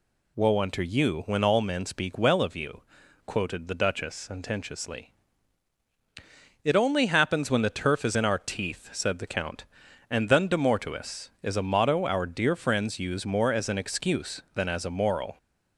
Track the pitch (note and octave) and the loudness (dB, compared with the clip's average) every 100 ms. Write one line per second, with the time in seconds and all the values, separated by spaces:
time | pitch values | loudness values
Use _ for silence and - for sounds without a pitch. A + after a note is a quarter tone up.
0 | _ _ _ A2+ A2 G#2 F#2+ - F2 A#2 | _ _ _ 2 4 4 2 -2 -2 2
1 | C3+ D#2 - G2+ G#2 A2 G#2 F2+ A#2 - | 2 0 -2 2 4 4 2 -4 -6 -6
2 | F#2 - A#2+ F3+ G2 E2+ D2 - _ - | -6 2 2 4 0 -4 -12 -12 _ -20
3 | - _ - A2 F#2 F2+ E2+ E2+ G2 - | -20 _ -4 -2 -2 -4 -6 0 0 0
4 | D#2+ - - F#2+ - G#2+ - - - - | -8 -10 -12 -12 -6 -6 -6 -10 -10 -12
5 | - _ _ _ _ _ _ _ _ _ | -14 _ _ _ _ _ _ _ _ _
6 | _ - - - - _ D3+ E3+ B3 D4 | _ -20 -20 -20 -20 _ 2 4 4 2
7 | A#3 D#3+ D3+ D#3+ C#3+ B2+ G#2+ - C#3 D3 | 4 4 4 2 2 2 2 2 0 2
8 | A#2+ A2+ A2 F#2+ - - F#2 - - - | 0 2 2 0 -2 -6 -6 -8 -14 -4
9 | G#2 F2 - - D#2+ - - _ - - | -4 -2 -4 -4 -4 -10 -20 _ -20 -20
10 | _ A#2 G#2+ C#3+ F#3 E3+ C3+ G#2+ - D2+ | _ -2 4 4 4 2 2 2 -2 -10
11 | - - - _ G#2 G2 F#2+ G2 A#2+ E3 | -10 -14 -16 _ -4 -2 2 4 4 2
12 | F3+ F#2+ F2 E2+ A#2+ E3+ - G#2 G#2+ - | 0 -2 -2 -2 -2 0 0 0 -2 -4
13 | F2+ F#2 G2+ G2+ A#2 A2+ G#2 G2 F#2 - | -4 -4 -2 0 2 0 -2 -4 -4 -4
14 | F#3 D#3 - - _ - F2+ E2+ F2+ F2+ | -2 -4 -6 -14 _ -4 -2 -4 -4 0
15 | G#2 F2 A1 - _ _ _ | 0 0 -4 -12 _ _ _